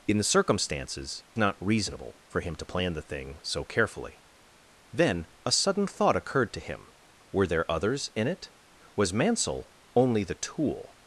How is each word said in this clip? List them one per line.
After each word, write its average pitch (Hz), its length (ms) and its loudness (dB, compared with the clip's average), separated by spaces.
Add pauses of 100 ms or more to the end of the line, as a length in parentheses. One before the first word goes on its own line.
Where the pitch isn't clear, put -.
In 104 100 4
the 104 60 2
circumstances - 1000 0 (140)
not 101 220 2
reasonable 98 680 -2
for 87 140 -2
him 82 140 -6
to - 100 -10
plan 90 280 -2
the 78 80 -6
thing 69 400 -10
so - 220 -6
carefully. - 580 -2 (720)
Then 110 360 2 (180)
a 123 60 0
sudden 196 360 0
thought 185 280 2
occurred 113 380 0
to - 60 -8
him. 58 280 -10 (440)
Were 95 140 4
there 82 260 2
others 101 460 0
in 110 120 0
it? 180 220 -6 (460)
Was 95 180 2
Mansell 110 580 0 (240)
only 120 280 4
the 90 120 -4
tool? - 600 -4 (120)